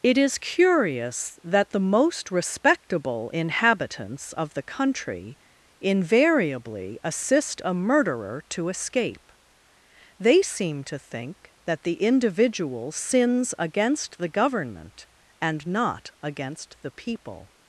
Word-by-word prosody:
It 255 +2 +5
is 275 -1 +4
curious 170 - +2
that 200 +4 +2
the 205 - -1
most 215 - +2
respectable 175 - +1
inhabitants 165 - 0
of 160 -1 -6
the 140 - -6
country 145 - -4 0.4
invariably 160 - +2
assist 270 - 0
a 185 - 0
murderer 180 - 0
to 175 -1 -4
escape: 240 +6 -3 0.9
they 375 - +7
seem 155 - -4
to 150 - -8
think 130 +5 -13
that 165 -3 -3
the 170 0 -3
individual 210 - +1
sins 250 +2 +2
against 210 - -1
the 175 -1 -4
government, 155 - -2 0.4
and 160 0 -2
not 230 +7 -2
against 145 0 -9
the 145 - -10
people. 230 -2 -11
180 Hz, 110 wpm, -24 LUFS, -, 0.9 s, they